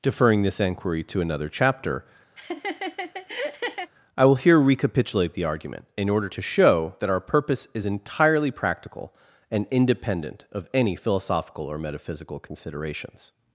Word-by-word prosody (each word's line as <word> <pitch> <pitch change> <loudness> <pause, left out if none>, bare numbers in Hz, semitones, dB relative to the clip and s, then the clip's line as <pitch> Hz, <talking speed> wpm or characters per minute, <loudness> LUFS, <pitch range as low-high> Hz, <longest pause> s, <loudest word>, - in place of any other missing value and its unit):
Deferring 120 -6 +4
this 100 0 -1
enquiry 90 -4 -2
to 95 - -3
another 75 -3 -3
chapter, 130 +10 0 2.1
I 130 - +7
will 135 - +8
here 160 +4 +7
recapitulate 130 - +2
the 90 - -4
argument 75 -1 -6
in 100 0 0
order 105 -1 +1
to 95 - -8
show 80 -1 +4
that 105 - -2
our 95 -1 +2
purpose 145 -1 0
is 105 -2 -4
entirely 150 +9 +2
practical - - -5 0.4
and 105 -1 -1
independent 125 - 0
of - - -9
any 120 -9 +2
philosophical 95 +2 -3
or 75 0 -7
metaphysical 75 -1 -9
considerations. 75 +1 -10
100 Hz, 135 wpm, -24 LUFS, 85-130 Hz, 2.1 s, will